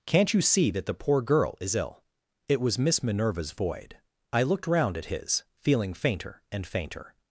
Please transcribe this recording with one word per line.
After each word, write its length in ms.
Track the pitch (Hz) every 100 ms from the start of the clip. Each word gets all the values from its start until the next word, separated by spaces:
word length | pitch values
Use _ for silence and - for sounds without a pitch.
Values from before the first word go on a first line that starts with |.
"'Can't 280 | - 165 202
you 80 | 202
see 300 | - - 135
that 140 | 92 90
the 60 |
poor 280 | 90 - 143
girl 340 | 117 151 78 -
is 140 | 92
ill?' 280 | 113 76 - _ _ _ _ -
"It 100 | 135
was 200 | 123 120
Miss 240 | 143 160
Minerva's 480 | 120 101 113 85 76
void. 460 | - 92 76 - - _ _ _
I 100 | 120
looked 240 | 131 185 -
round 300 | 170 120 85
at 80 |
his, 380 | - 82 - - _ _
feeling 340 | - 131 98
fainter 480 | 87 143 92 - - _
and 140 | 101
fainter. 480 | 90 - 78 - - _ _